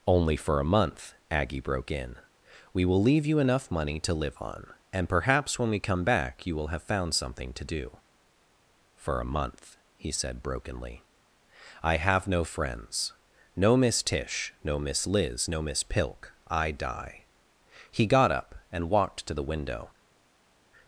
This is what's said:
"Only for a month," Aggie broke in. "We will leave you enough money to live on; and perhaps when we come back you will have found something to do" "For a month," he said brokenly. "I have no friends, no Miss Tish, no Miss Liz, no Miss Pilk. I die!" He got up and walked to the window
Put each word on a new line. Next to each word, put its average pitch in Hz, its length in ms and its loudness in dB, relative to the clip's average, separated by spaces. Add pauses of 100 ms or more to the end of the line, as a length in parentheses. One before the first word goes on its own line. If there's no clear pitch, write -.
"Only 87 280 6
for 76 240 0
a 73 120 2
month," 101 420 0 (160)
Aggie 71 300 -2
broke 65 320 -4
in. 62 260 -6 (560)
"We 92 120 2
will 92 180 4
leave 147 240 4
you 156 100 2
enough 135 320 2
money 78 300 -2
to 85 160 0
live 76 260 -4
on; - 320 -10 (180)
and 92 160 -2
perhaps 127 520 2
when 117 100 0
we 107 100 0
come 92 240 0
back 87 440 0
you 85 80 -2
will 76 120 -2
have 78 140 -4
found 90 320 -2
something 64 400 -6
to - 120 -10
do" 69 360 -8 (920)
"For 64 260 -2
a 62 100 -4
month," - 460 -4 (180)
he - 160 -6
said 62 300 -6
brokenly. 62 640 -8 (760)
"I 80 140 4
have 95 300 2
no 90 160 2
friends, 65 680 -6 (460)
no 107 180 6
Miss 127 260 4
Tish, - 520 -4 (100)
no 73 140 0
Miss 71 280 -2
Liz, 87 440 0
no 80 100 -2
Miss 76 240 -2
Pilk. - 500 -4 (140)
I 80 240 0
die!" 69 540 -10 (680)
He 113 140 2
got 123 260 4
up - 240 -4 (160)
and 85 160 -4
walked 98 380 0
to - 80 -6
the 71 160 -4
window 67 420 -6 (960)